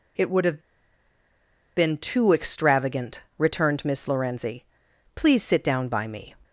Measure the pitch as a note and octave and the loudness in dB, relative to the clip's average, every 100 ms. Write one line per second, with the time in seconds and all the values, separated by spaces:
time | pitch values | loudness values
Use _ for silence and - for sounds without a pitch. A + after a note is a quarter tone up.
0 | _ - F#3+ F#3 F3 D3+ _ _ _ _ | _ -4 0 0 0 -4 _ _ _ _
1 | _ _ _ _ _ _ _ - D#3+ D3+ | _ _ _ _ _ _ _ -2 0 0
2 | - B3+ A3 E3 - - D#3 C3+ C3 C3 | -2 2 4 4 0 0 2 2 0 -6
3 | A#2+ - _ - D#3 - D#3 D3 D3+ C#3 | -8 -14 _ -2 0 2 0 0 -2 -2
4 | - C3+ B2+ B2 A#2 B2 _ _ _ _ | -2 -2 -2 -4 -6 -8 _ _ _ _
5 | _ - D#4 B3+ - F3 - C3 B2+ A2+ | _ 0 2 4 4 2 2 -2 -2 -4
6 | A2 G#2+ F2+ - _ | -6 -12 -16 -20 _